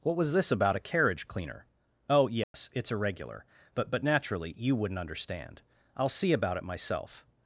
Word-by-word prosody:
"What 165 +3 0
was 165 -4 +1
this 190 -1 +6
about 100 -1 +3
a 95 - -6
carriage - - +2
cleaner? - - -10 0.4
Oh, 140 -1 +6
yes, 115 -3 -2
it's 125 -1 -3
irregular; 105 -4 -5 0.3
but - - -3
but - - -1
naturally 110 - 0
you 130 +4 +1
wouldn't 105 -5 -3
understand. 80 -3 -8 0.3
I'll 135 +1 0
see 180 +5 +5
about 90 -11 0
it - - -7
myself." 90 -1 -3
115 Hz, 175 wpm, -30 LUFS, 95-145 Hz, 0.4 s, this